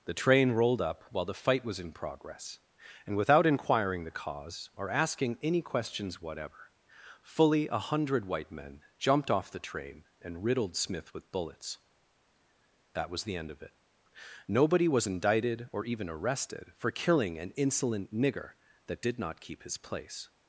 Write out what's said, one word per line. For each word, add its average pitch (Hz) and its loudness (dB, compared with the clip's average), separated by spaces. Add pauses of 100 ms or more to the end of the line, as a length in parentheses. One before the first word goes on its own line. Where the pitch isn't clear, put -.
The 85 -4
train 131 6
rolled 117 4
up 82 -2
while 92 0
the 95 -6
fight 131 0
was 104 -6
in 82 -8
progress, - -10 (460)
and 104 -4
without 139 6
inquiring 110 2
the 80 -8
cause 73 -8
or 98 -6
asking 127 -2
any 165 0
questions 107 -6
whatever, 78 -10 (680)
fully 156 4
a 113 -2
hundred 135 0
white 82 -4
men 71 -12 (160)
jumped 143 2
off 98 0
the - -10
train 71 -10 (180)
and 85 -8
riddled 113 0
Smith - -4
with - -12
bullets. - -6 (1160)
That 82 -4
was 87 -6
the 98 -4
end 80 -6
of 71 -14
it. - -18 (720)
Nobody 156 6
was 127 2
indicted 113 2
or 104 -4
even 107 -4
arrested 87 -6
for 117 -2
killing 110 2
an 92 -8
insolent 120 0
"nigger" 110 0 (340)
that - -6
did 123 -2
not 82 -6
keep - -12
his - -10
place. - -10 (200)